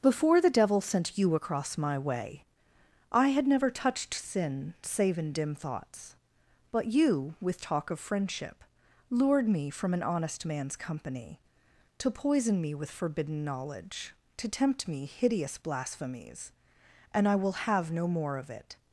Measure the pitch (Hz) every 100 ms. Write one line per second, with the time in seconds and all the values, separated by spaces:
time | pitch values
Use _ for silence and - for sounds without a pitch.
0 | 269 - 311 349 339 233 214 202 - 190
1 | 170 - 190 160 - 143 143 - 147 139
2 | 143 123 104 - _ _ _ _ _ _
3 | _ 240 269 269 277 269 262 247 262 247
4 | - - - 196 160 135 143 - - -
5 | 196 170 156 151 151 147 147 120 - -
6 | - - _ _ _ _ _ 226 233 247
7 | 320 156 139 156 180 180 - 147 - 160
8 | - 202 196 - - - - _ _ _
9 | _ 240 269 285 220 180 143 - 185 175
10 | 147 170 160 - 160 147 139 - - 151
11 | 156 131 113 - _ _ _ _ _ _
12 | 262 - 285 285 226 196 156 147 151 -
13 | 170 156 151 156 147 131 139 117 - -
14 | - - _ - 233 - 277 269 - 143
15 | 143 - 247 214 139 - 165 135 127 -
16 | 131 123 - - - _ _ _ _ _
17 | _ 208 208 202 190 185 - 202 165 165
18 | 175 170 147 135 135 110 - - _